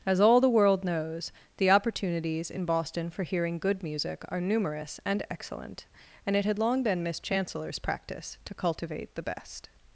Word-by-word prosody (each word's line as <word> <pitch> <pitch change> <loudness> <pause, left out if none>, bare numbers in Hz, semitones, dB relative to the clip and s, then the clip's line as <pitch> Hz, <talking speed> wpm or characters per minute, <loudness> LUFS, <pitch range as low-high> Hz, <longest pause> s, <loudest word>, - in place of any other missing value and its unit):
As 190 -1 +3
all 230 +4 +9
the 260 - +6
world 200 -5 +5
knows, 165 -2 -3 0.3
the 190 -1 +4
opportunities 170 -6 +2
in 185 - -5
Boston 165 0 -1
for 190 - -4
hearing 170 -1 -1
good 195 +2 0
music 150 - -4
are 180 - -3
numerous 160 -7 -1
and 200 +1 0
excellent, - - -9 0.4
and 200 - +1
it 200 0 +3
had 210 0 +1
long 235 +4 +2
been 195 -8 +1
Miss 170 -1 -3
Chancellor's 185 - -3
practice - - -6
to - - -10
cultivate - - -4
the - - -7
best. - - -8
185 Hz, 175 wpm, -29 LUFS, 165-200 Hz, 0.4 s, all